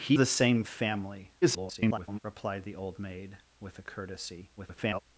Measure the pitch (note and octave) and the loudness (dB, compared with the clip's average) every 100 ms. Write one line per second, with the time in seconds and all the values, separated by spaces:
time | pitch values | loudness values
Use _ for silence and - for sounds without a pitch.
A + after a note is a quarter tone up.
0 | - C#3 B2+ - B2 A#2 G#2+ - A2 G#2+ | 6 6 6 6 6 6 2 -2 -2 0
1 | G2 G2+ F#2+ _ E3+ F#2 F#2 - A2 G#2 | -4 -10 -16 _ 2 2 -6 2 2 2
2 | F2+ G2+ G#2+ - A2 G2 G2 F#2 F#2+ F2 | -4 -8 -8 -6 -6 -6 -8 -8 -8 -6
3 | G2 F#2 G2 G2+ _ _ G2 - F#2+ - | -10 -10 -12 -16 _ _ -14 -14 -14 -10
4 | F#2+ F#2 - F2 F#2+ - F#2 - A2 F#2 | -10 -10 -10 -12 -16 -16 -14 -2 0 0
5 | _ | _